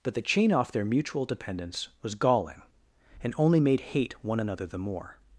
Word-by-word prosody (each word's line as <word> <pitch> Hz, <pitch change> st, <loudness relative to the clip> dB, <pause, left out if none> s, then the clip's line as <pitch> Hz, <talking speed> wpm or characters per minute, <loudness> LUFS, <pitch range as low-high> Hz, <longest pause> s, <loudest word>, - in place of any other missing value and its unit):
But -, -, -4 dB
the -, -, -1 dB
chain 215 Hz, +1 st, +4 dB
off 125 Hz, -10 st, +2 dB
their 110 Hz, -5 st, -1 dB
mutual 135 Hz, +4 st, 0 dB
dependence 90 Hz, -6 st, -6 dB
was 110 Hz, -2 st, -6 dB
galling, 125 Hz, 0 st, +2 dB, 0.6 s
and 120 Hz, -1 st, -4 dB
only 160 Hz, +1 st, +6 dB
made 135 Hz, -3 st, +4 dB
hate 135 Hz, -5 st, -2 dB
one 110 Hz, +1 st, -1 dB
another 100 Hz, -3 st, -4 dB
the 90 Hz, +2 st, -10 dB
more. 95 Hz, -2 st, -8 dB
115 Hz, 190 wpm, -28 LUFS, 100-140 Hz, 0.6 s, only